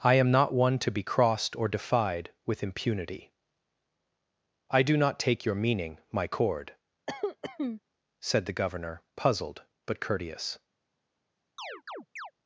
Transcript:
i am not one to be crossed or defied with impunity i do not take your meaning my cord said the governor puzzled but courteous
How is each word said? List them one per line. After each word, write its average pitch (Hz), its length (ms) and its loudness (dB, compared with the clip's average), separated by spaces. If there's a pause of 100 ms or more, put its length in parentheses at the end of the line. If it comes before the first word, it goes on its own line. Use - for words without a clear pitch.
i 127 120 8
am 127 160 6
not 135 220 6
one 127 260 4
to 117 120 0
be 101 120 -4
crossed - 520 2
or 113 120 0
defied 98 640 0 (140)
with - 180 -2
impunity 98 680 -4 (1400)
i 135 120 6
do 147 140 4
not 143 240 2
take - 240 2
your 101 120 0
meaning 101 440 0 (120)
my 95 140 0
cord 85 480 -2 (1500)
said - 260 -2
the 98 80 -6
governor 85 480 -6 (140)
puzzled 92 480 -2 (220)
but 110 140 -4
courteous 85 600 -6 (1900)